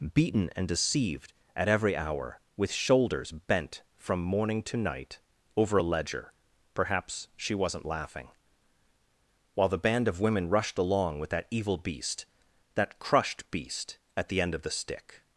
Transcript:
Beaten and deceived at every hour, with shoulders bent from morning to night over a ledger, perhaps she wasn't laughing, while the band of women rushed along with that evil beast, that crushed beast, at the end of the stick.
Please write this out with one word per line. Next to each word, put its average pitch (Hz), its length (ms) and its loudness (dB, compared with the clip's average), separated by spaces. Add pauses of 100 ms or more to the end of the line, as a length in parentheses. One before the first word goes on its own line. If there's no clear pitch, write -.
(120)
Beaten 113 420 4
and 92 120 -2
deceived 85 640 -2 (220)
at 90 120 0
every 104 280 4
hour, 73 440 -6 (180)
with 101 140 0
shoulders 113 600 2
bent 82 520 -2 (140)
from 92 240 -2
morning 104 420 0
to - 140 -6
night 80 420 -4 (360)
over 104 220 4
a 92 60 8
ledger, 80 500 -2 (420)
perhaps - 640 -2
she - 180 -4
wasn't 90 300 0
laughing, 76 440 -6 (1300)
while 95 140 4
the 92 100 0
band 113 300 2
of 90 120 -2
women 104 280 2
rushed 104 300 0
along 90 420 2
with 76 100 -6
that 85 200 -2
evil 104 260 0
beast, 82 480 -6 (520)
that - 260 -2
crushed - 500 0
beast, - 480 -8 (180)
at 92 120 -2
the 95 120 2
end 90 140 0
of 80 80 -4
the - 80 -4
stick. - 520 -8 (140)